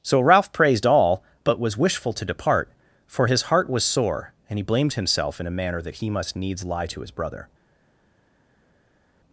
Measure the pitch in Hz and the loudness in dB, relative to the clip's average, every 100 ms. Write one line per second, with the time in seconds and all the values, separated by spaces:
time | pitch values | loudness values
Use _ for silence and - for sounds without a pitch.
0 | - 135 131 190 - - 151 113 120 143 | 2 4 6 6 4 2 4 4 4 4
1 | 87 95 _ _ - - 117 104 185 - | 4 0 _ _ -2 0 -2 0 -2 0
2 | 123 - 92 85 160 107 - _ _ _ | -6 -6 -6 -4 0 0 -2 _ _ _
3 | _ - 120 127 - 170 175 123 - 143 | _ -2 0 0 2 0 0 -2 0 0
4 | 107 76 - _ _ 104 95 117 147 123 | 0 -2 -8 _ _ -6 0 0 0 -2
5 | 95 - 73 - 85 90 92 87 80 - | -2 -2 -2 -4 -6 -4 -4 -4 -8 -8
6 | 110 101 92 92 95 92 90 87 87 - | -4 -4 -4 -6 -6 -6 -6 -6 -6 -8
7 | - - 78 - - _ _ _ _ _ | -12 -8 -8 -8 -18 _ _ _ _ _
8 | _ _ _ _ _ _ _ _ _ _ | _ _ _ _ _ _ _ _ _ _
9 | _ _ _ | _ _ _